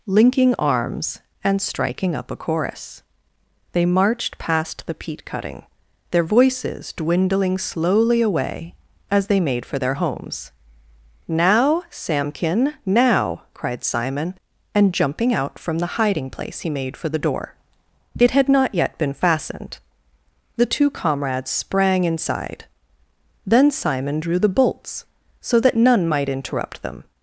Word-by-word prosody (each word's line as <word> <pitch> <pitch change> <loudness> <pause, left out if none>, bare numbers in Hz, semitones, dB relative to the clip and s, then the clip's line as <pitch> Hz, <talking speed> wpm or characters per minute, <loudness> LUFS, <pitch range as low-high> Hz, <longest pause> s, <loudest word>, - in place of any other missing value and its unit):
Linking 250 +5 +5
arms - - -1 0.2
and 195 0 +1
striking 185 -3 -2
up 125 -1 -7
a - - -4
chorus, 160 -3 -5 0.7
they 175 0 +2
marched 195 +7 +1
past 160 -1 -2
the - - -4
peat - - -10
cutting, - - -8 0.5
their 175 -1 +3
voices 255 +8 +2
dwindling 185 +3 +1
slowly 210 +9 +2
away 180 -5 -1 0.4
as 200 -1 +2
they 200 -1 +3
made 130 -9 -1
for 140 - -5
their 130 0 0
homes. 140 - -5 0.8
"Now, 225 - +3
Samkin, 165 - -1
now!" 215 - +2
cried 125 - -6
Simon, 135 +9 -2 0.4
and 205 -3 +4
jumping 230 - +1
out 135 -5 -3
from 160 -2 -3
the 175 +1 -3
hiding 195 - 0
place - - -8
he 170 - -4
made 135 -3 -4
for 160 - -5
the 155 +1 -2
door. - - -3 0.6
It 245 0 +6
had 275 0 +4
not 270 -3 +4
yet 170 - 0
been 145 -4 -1
fastened. 160 0 -2 0.8
The 240 +1 +3
two 285 +5 +3
comrades 140 - -2
sprang 190 -2 +1
inside. 165 -1 -3 0.8
Then 260 +6 +6
Simon 145 - -2
drew 170 +2 0
the 210 - +4
bolts 255 +7 0 0.4
so 235 - +3
that 255 +1 +4
none 230 -6 +5
might 145 -3 0
interrupt 135 -1 -5
them. - - -8
180 Hz, 140 wpm, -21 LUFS, 155-230 Hz, 0.8 s, It